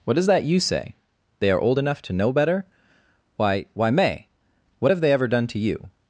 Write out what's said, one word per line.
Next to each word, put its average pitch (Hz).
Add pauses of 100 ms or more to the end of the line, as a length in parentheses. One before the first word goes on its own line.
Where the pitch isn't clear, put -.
What 127
is 185
that 190
you 175
say? - (460)
They 101
are 95
old 127
enough 143
to -
know 101
better? 165 (720)
Why 101
Why, 113
May, 139 (500)
what 135
have 185
they 147
ever 131
done 120
to -
you? 101 (200)